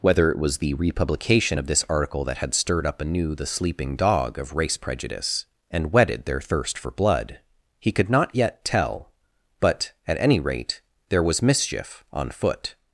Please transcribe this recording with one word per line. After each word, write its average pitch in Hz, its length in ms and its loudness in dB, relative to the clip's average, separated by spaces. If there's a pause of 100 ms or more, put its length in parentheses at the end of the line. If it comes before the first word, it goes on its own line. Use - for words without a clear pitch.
Whether 87 300 6
it - 60 -2
was 73 200 0
the 73 160 -2
republication 82 840 0
of 69 100 -4
this 76 200 0
article 73 360 -2
that 64 140 -4
had 69 160 -4
stirred 82 320 0
up 73 160 -2
anew 78 340 -2
the 69 100 -6
sleeping 76 500 -4
dog 82 420 2
of 69 180 -10
race 80 220 0
prejudice - 680 -6 (240)
and 80 220 -2
whetted 95 340 2
their 67 160 -2
thirst - 360 -4
for 62 120 -10
blood, 87 500 0 (400)
he 110 120 0
could 98 180 0
not 135 240 2
yet 120 300 0
tell; 85 480 -2 (480)
but - 320 2 (160)
at 82 120 0
any 123 200 4
rate, 65 420 -4 (280)
there 87 140 4
was 82 180 2
mischief - 720 0
on 67 200 -4
foot. - 440 -4 (180)